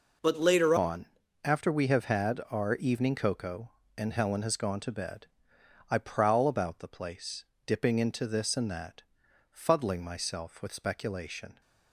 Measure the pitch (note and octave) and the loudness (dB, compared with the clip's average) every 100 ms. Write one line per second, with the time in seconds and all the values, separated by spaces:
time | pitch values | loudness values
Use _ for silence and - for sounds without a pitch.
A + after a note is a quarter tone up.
0 | _ _ D#3+ D#3+ E3 F3+ D#3+ E3 F2 E2+ | _ _ 0 4 4 6 6 4 2 -2
1 | - _ _ _ C#3+ D3 F#3 D3+ C3+ C3+ | -12 _ _ _ 0 2 2 2 4 4
2 | - G#2 G#2 A#2+ - A2+ G#2 A#2 C#3 A#2+ | 4 2 2 -2 -4 -2 0 0 0 2
3 | C3 C3+ G#2+ F#2 F#2 F2+ A#2 _ _ - | 0 2 0 0 -6 -8 -12 _ _ -6
4 | G#2+ A#2 G2+ G2+ A2 - G#2+ G2 - G#2+ | -2 0 0 0 -2 -2 -2 -4 -6 -6
5 | E2+ - - _ _ _ _ - - A2+ | -8 -10 -18 _ _ _ _ -20 -2 -2
6 | - - G#2+ A2+ C#3+ A2+ F2 - F2+ - | -2 2 4 6 2 0 -4 -6 -16 -10
7 | F2+ F2 - - _ _ - G#2+ B2 A2+ | -10 -10 -12 -12 _ _ -2 2 2 2
8 | A#2 - A#2 A2 G#2+ - A2+ E2+ D#2+ - | 0 -2 -2 -2 -2 -2 -2 -4 -8 -14
9 | _ _ _ _ _ - - E3 A2 F2+ | _ _ _ _ _ -6 2 2 2 -4
10 | F2 E2+ - F2+ E2 - G2 - G2+ F2+ | -6 -6 -6 -6 -10 -10 -12 -6 -6 -4
11 | A#2+ F#2+ E2 - - - _ _ _ | -6 -6 -8 -12 -14 -20 _ _ _